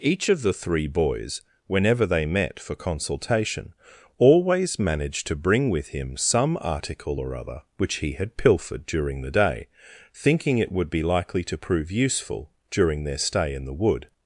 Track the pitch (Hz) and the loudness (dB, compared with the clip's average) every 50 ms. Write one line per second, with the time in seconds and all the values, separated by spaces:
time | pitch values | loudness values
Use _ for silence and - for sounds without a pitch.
0 | - 139 190 185 - - 196 156 123 98 87 - - 90 85 80 78 71 69 85 | 2 0 0 0 2 2 2 2 2 -2 -2 0 -2 -2 0 0 0 0 0 2
1 | 80 69 64 53 55 62 - - _ _ _ _ _ - 95 98 95 107 120 120 | 2 2 0 -4 -8 -10 -12 -12 _ _ _ _ _ -2 0 2 4 4 4 4
2 | 110 87 90 82 78 76 85 101 90 - - - - - - - - 92 82 76 | 2 2 2 0 0 0 0 0 0 -2 -4 -12 -10 -10 -10 -6 -4 -4 -4 -4
3 | - - 71 69 - - 120 110 110 - - - - 82 - _ _ - - - | -4 -6 -6 -6 -2 -2 0 0 0 -4 -6 -10 -10 -14 -20 _ _ -20 -20 -20
4 | - _ _ _ 123 131 151 175 180 185 180 185 190 170 - - 101 87 76 76 | -20 _ _ _ 8 10 10 8 6 2 0 0 0 -2 -2 0 0 0 0 0
5 | 71 71 - - - - 82 73 76 92 104 123 143 127 90 76 71 - - 71 | -2 -4 -6 -8 -6 -6 -6 -2 2 2 2 4 2 2 0 0 -2 -4 -8 -8
6 | 67 65 65 - - - - 117 131 156 165 - - 85 76 73 - - - - | -6 -6 -6 -4 -2 0 2 2 2 0 -2 -4 -4 -4 -4 -4 -6 -10 -12 -8
7 | - - 73 69 65 65 64 62 60 - 62 65 _ _ _ - 98 - - - | -6 -6 -4 -4 -4 -6 -8 -8 -8 -10 -12 -12 _ _ _ -4 -2 -2 -2 -4
8 | - 76 69 - 95 107 _ - - 131 98 85 - - - 71 73 - - 80 | -4 -6 -4 -4 -6 -6 _ 4 6 6 6 6 0 -8 -12 -10 -8 -4 -2 -2
9 | 73 71 67 67 65 65 71 101 104 90 65 55 - _ _ _ - - - - | -2 -2 -4 -6 -8 -2 2 2 2 2 0 -4 -10 _ _ _ -20 -20 -20 -20
10 | - _ _ - - 139 151 165 - 151 131 117 104 - 92 92 87 76 82 80 | -20 _ _ 0 2 2 2 4 2 2 2 2 2 0 0 -2 -2 0 -2 -2
11 | 78 82 90 90 87 - - 95 87 - 95 82 - - 92 82 76 82 95 113 | 0 2 0 0 0 -2 -4 -4 -4 -4 -8 -10 -2 -2 -2 -2 0 -2 -2 0
12 | 131 131 - - - - - 52 - _ _ _ _ _ - 104 92 80 76 76 | 0 0 0 -4 -6 -8 -10 -10 -10 _ _ _ _ _ 2 2 2 2 2 -2
13 | 73 73 69 65 - - - 98 82 71 67 67 67 65 67 76 104 110 76 60 | -4 -6 -4 -4 -6 -2 -2 -2 -2 -2 -4 -6 -8 -8 -6 0 0 0 0 0
14 | - _ _ _ _ | -4 _ _ _ _